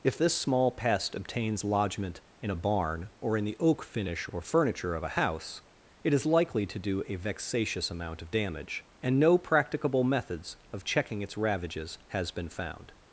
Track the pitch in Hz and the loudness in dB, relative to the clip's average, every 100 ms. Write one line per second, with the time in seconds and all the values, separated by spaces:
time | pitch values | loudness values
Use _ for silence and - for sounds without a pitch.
0 | 135 - 165 - - 131 127 - 120 101 | 2 2 2 2 2 4 2 2 0 0
1 | - 110 95 123 110 107 101 101 101 - | 0 -6 -6 -2 0 0 2 2 2 0
2 | 95 87 - - 107 87 101 104 80 82 | -6 -8 -18 -8 -4 -2 0 2 0 -2
3 | 95 - 120 110 104 - 165 147 - 117 | -8 -6 -2 0 -2 2 2 2 -2 -4
4 | 95 82 - 104 - 165 143 101 90 82 | -4 -4 -6 -8 2 2 4 0 -2 -2
5 | 78 - 131 80 - - - - - - | -2 0 0 -2 -8 -14 -18 -20 -20 -4
6 | - 139 156 165 170 110 101 - 98 98 | 2 2 4 4 4 0 -2 -2 -2 -2
7 | - 95 101 98 - 120 107 92 - 87 | -2 -4 -4 -6 -2 0 0 -2 -4 -4
8 | 85 80 82 110 101 76 73 - - - | -6 -8 -2 0 0 -4 -8 -10 -12 -6
9 | 127 131 156 175 - 156 143 143 143 131 | 2 6 8 6 6 2 2 -2 2 2
10 | 127 135 - 85 - - - 98 - 151 | 2 0 -2 -8 -8 -16 -12 -8 -2 -2
11 | 139 104 98 - 107 98 85 80 78 - | -2 -6 -6 0 0 0 -2 -6 -8 -12
12 | - 101 87 - 87 - 85 - - - | -6 -4 -2 -4 -6 -6 -8 -8 -16 -20
13 | - | -20